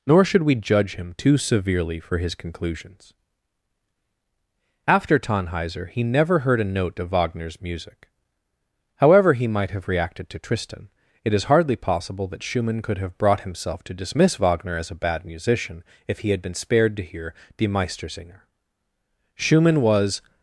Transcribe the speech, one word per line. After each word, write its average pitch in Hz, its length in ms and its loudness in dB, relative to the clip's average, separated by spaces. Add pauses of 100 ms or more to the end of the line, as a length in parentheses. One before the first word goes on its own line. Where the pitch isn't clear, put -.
Nor 180 180 6
should 180 180 2
we 147 120 4
judge 104 400 0
him 87 200 -10
too 143 220 4
severely 90 600 0
for - 180 -4
his 87 180 -2
conclusions. - 760 -10 (1700)
After 165 320 4
"Tannhäuser" 85 680 -4
he 120 140 -4
never 151 360 2
heard 123 200 2
a 98 140 -2
note 92 260 -2
of 90 120 -6
Wagner's 82 500 -2
music. - 480 -10 (840)
However 175 380 6
he 120 140 0
might 101 240 -2
have 98 160 -6
reacted 87 420 -2
to - 100 -12
"Tristan" - 500 -6 (340)
it 104 120 2
is 101 80 2
hardly 143 320 4
possible 95 520 -4
that - 140 -12
Schumann 113 400 -4
could 107 180 -4
have 92 200 -8
brought 101 240 4
himself 87 420 -10
to - 100 -12
dismiss 131 440 0
Wagner 87 400 0
as 82 120 -8
a 82 120 -12
"bad 85 240 -4
musician" 85 580 -4 (240)
if 104 120 -4
he 107 100 -4
had 98 120 0
been 90 120 -10
spared 110 420 0
to 101 80 -8
hear 82 320 -12 (220)
"Die 110 100 0
Meistersinger"! 90 760 -6 (920)
Schumann 160 460 4
was 104 400 2 (220)